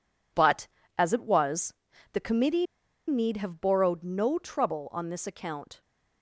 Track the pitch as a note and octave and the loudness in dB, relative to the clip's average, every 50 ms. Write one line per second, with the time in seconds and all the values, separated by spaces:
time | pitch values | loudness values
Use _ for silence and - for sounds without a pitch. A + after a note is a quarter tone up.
0 | _ _ _ _ _ _ _ - D#3+ D3+ D3 - - _ _ _ _ _ _ - | _ _ _ _ _ _ _ 4 6 6 4 2 -6 _ _ _ _ _ _ 0
1 | F3+ E3 G3+ A#3+ - - G3+ D#3+ D3 C#3 D3+ F3 - - - _ _ _ _ - | 2 2 2 -2 0 2 2 4 4 2 -2 -4 -6 -8 -12 _ _ _ _ -20
2 | - _ - G3 - - A3+ A3+ B3 D4+ D#4 F4 F4+ - _ _ _ _ _ _ | -20 _ -8 -8 -2 0 0 2 2 2 2 0 -2 -2 _ _ _ _ _ _
3 | _ - C#4+ A#3+ A3+ A3+ G#3+ G#3 G3+ F#3 F3 D#3+ - F#3+ F#3+ F#3+ F#3+ F3+ F3 E3 | _ -2 0 0 0 0 -2 -4 -6 -8 -8 -2 0 2 2 4 4 2 0 -2
4 | F3 F3+ F#3 F#3+ G#3 B3+ D#4 F4 - - - D4 B3+ E3 D#3 D3+ C#3+ - - E3+ | -6 -6 -2 0 0 0 0 -2 -6 -6 -2 -2 -2 -2 -2 -6 -8 -8 -8 -8
5 | E3+ E3+ F3 F3 - G3+ - - - E3+ D3+ D3 - - - - _ _ _ _ | -6 -6 -8 -8 -8 -10 -10 -8 -8 -8 -8 -8 -10 -14 -20 -20 _ _ _ _
6 | _ _ _ _ | _ _ _ _